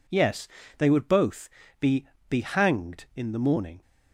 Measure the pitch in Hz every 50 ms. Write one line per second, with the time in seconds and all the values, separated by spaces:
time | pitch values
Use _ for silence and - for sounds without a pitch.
0 | _ _ 175 190 160 107 - - - _ - - - - - - 151 143 151 147
1 | - _ 185 202 170 104 - - - - _ - - - _ _ - 135 135 131
2 | - _ _ _ _ _ 139 123 - - - 190 202 190 147 101 85 85 87 -
3 | - _ _ 131 123 113 107 113 120 139 165 127 95 82 80 90 _ _ _ _
4 | _ _